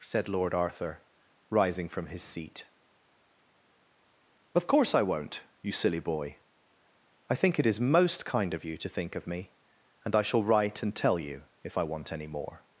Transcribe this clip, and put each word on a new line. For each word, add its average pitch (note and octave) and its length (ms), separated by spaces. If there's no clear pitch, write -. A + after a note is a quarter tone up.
said G#2+ 260
Lord F#2 260
Arthur, F2 500
rising F#2 380
from E2 200
his E2+ 160
seat. - 440
'Of E3+ 140
course C#4 260
I B2+ 80
won't, D#2+ 420
you G#2 100
silly F2 280
boy. D#2 400
I C3 60
think F3+ 220
it C#3+ 80
is A2 140
most D#3+ 460
kind G2 280
of E2 120
you D#2+ 120
to G2 120
think F2 260
of F2+ 120
me, F2 260
and G#2+ 120
I G#2+ 80
shall A2+ 200
write G#2+ 400
and G#2 100
tell G#2 240
you C#2+ 280
if - 140
I F2+ 60
want D#2 280
any D#2 160
more. D2+ 380